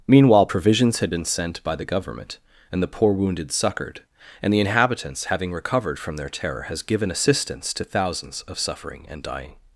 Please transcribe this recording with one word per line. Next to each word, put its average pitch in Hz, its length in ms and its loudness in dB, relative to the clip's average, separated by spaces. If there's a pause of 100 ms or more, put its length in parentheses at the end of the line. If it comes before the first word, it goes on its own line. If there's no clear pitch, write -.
Meanwhile 120 400 8
provisions 107 560 2
had 92 100 -2
been 85 160 -4
sent 85 380 -4
by 80 120 -4
the 76 100 -8
Government, 71 540 -6 (320)
and 92 120 0
the 87 100 -4
poor 104 200 4
wounded 92 380 0
succored, - 500 -4 (420)
and 101 100 2
the 104 80 4
inhabitants 110 640 0
having 90 280 -4
recovered 87 460 -4
from 78 180 -8
their 73 120 -8
terror 71 340 -8
has 82 200 -8
given 104 280 -2
assistance - 600 -2
to 85 120 -6
thousands 92 580 -4
of - 160 -12
suffering - 500 -8
and 76 140 -12
dying. 65 340 -10 (180)